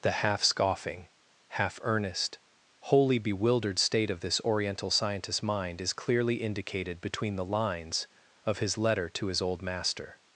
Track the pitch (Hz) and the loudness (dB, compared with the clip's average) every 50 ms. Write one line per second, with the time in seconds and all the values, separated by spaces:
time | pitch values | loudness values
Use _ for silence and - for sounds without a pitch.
0 | - 107 90 - - 107 101 98 - - - - 104 95 92 - - - 80 90 | 0 0 0 2 0 0 2 2 2 0 2 4 2 2 2 0 -4 -8 -8 -8
1 | 87 - _ _ _ _ _ _ _ _ - - 104 90 - - - 117 110 107 | -14 -18 _ _ _ _ _ _ _ _ 0 0 0 0 0 -4 -2 0 0 0
2 | 104 95 87 - - - - - _ _ _ _ _ _ _ _ - - 143 139 | 0 -2 -2 -4 -4 -4 -6 -12 _ _ _ _ _ _ _ _ 2 6 6 6
3 | 139 131 131 120 104 110 101 95 104 120 123 123 107 104 92 - - - - 113 | 8 6 4 2 2 0 0 2 4 4 4 4 2 0 0 2 0 2 4 2
4 | 110 104 95 85 - 95 - - - 117 107 107 104 101 101 - - 98 - - | 2 2 -2 -4 -2 -2 -2 0 2 2 2 2 0 0 -2 -4 -2 0 0 2
5 | 117 104 101 98 - - 101 - - 104 104 101 92 87 87 85 92 90 - - | 2 0 -2 -4 -4 -4 -4 -2 0 0 0 0 -2 -4 -4 -4 -6 -6 -6 -4
6 | - - 123 120 120 117 120 117 110 107 101 101 95 - - 95 90 90 87 85 | 0 2 2 2 4 2 0 0 -2 -2 -4 -4 -6 -4 -4 -4 -4 -4 -6 -6
7 | - 101 - - 117 107 101 95 92 90 107 107 113 104 90 85 82 82 82 - | -6 -6 -4 -2 -4 -2 -2 -2 -2 0 0 0 0 0 -2 -4 -6 -4 -4 -6
8 | - _ _ _ _ _ _ _ _ 110 104 - 113 98 - 107 110 113 110 98 | -6 _ _ _ _ _ _ _ _ -2 0 0 0 -2 0 0 2 2 2 2
9 | 87 85 _ - 110 95 90 - 95 90 92 85 95 92 92 90 87 - - - | 0 -4 _ -4 -4 -2 -2 0 0 -2 -2 -2 -4 -6 -6 -4 -4 -4 -4 -6
10 | 78 - - - _ _ _ | -10 -12 -16 -20 _ _ _